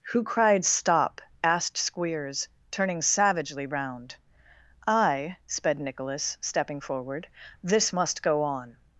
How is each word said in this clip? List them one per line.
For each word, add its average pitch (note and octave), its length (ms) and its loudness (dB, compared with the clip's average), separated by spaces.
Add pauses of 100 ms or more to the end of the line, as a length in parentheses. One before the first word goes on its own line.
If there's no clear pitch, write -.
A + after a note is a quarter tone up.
(120)
"Who A#3+ 100 2
cried G#3+ 420 4
stop?" - 560 2 (220)
asked E3+ 340 2
Squeers, D#3 720 -4 (240)
turning F3+ 320 -2
savagely D#3 640 2
round. C3 480 -6 (720)
"I," F3+ 600 2
sped D3 320 0
Nicholas, C3+ 600 -6
stepping D3 420 -4
forward. C3+ 460 -8 (360)
"This G3+ 320 2
must F3+ 280 -2
go D3+ 220 2
on." B2+ 320 -4 (240)